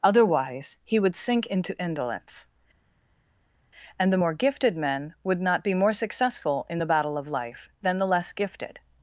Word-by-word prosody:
Otherwise 155 - +4
he 225 - +1
would 190 -4 +3
sink 240 +1 +3
into 190 -5 -3
indolence, 160 -9 -4 1.5
and 190 0 +3
the 185 - +3
more 165 -2 +2
gifted 260 - +2
men 145 0 -3
would 185 -1 0
not 180 +1 +1
be 200 -2 +1
more 200 +4 +3
successful 220 - 0
in 170 0 -4
the 165 0 -2
battle 150 -2 +2
of 145 0 -6
life 120 -4 -6
than 185 0 +1
the 195 0 +1
less 175 -1 +1
gifted. 200 -1 -6
180 Hz, 165 wpm, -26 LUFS, 150-200 Hz, 1.5 s, Otherwise